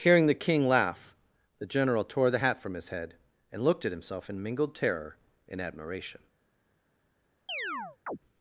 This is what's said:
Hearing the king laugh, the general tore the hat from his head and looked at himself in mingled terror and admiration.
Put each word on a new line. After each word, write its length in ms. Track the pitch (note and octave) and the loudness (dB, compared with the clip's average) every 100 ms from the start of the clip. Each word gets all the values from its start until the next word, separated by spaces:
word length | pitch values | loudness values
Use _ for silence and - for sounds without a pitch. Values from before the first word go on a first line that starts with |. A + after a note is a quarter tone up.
Hearing 220 | F3 F3 | 8 8
the 80 | D#3 | 6
king 340 | C#3 - D#3 C3+ | 2 2 2 4
laugh, 460 | B2+ F#2+ - - _ _ _ _ _ | 4 2 -4 -18 _ _ _ _ _
the 80 | G2+ | -4
general 360 | C#3 C3 A2+ | 0 2 0
tore 280 | G2 - B2+ | -2 0 2
the 80 | A#2+ | 2
hat 240 | C3 A2+ | 0 0
from 140 | G2+ | -6
his 120 | F2+ - | -10 -8
head 280 | F#2 E2 - _ _ _ | -10 -10 -16 _ _ _
and 140 | G2+ | -2
looked 200 | C3+ E3+ | 0 0
at 60 | A2 | -4
himself 380 | F2 - F#2+ - | -6 -10 -12 -8
in 120 | G2 | -10
mingled 320 | G#2 B2 D3 | -8 -4 -6
terror 440 | - B2+ E2+ D2+ - _ _ - | -2 -2 -2 -8 -18 _ _ -14
and 120 | F#2 | -10
admiration. 600 | F2 D2+ D#2 F#2 - - _ _ _ _ _ _ _ _ _ _ _ _ - E5+ A5+ C6 G5 C5+ - - _ _ | -10 -10 -10 -10 -12 -18 _ _ _ _ _ _ _ _ _ _ _ _ -14 -10 -8 -8 -10 -14 -14 -14 _ _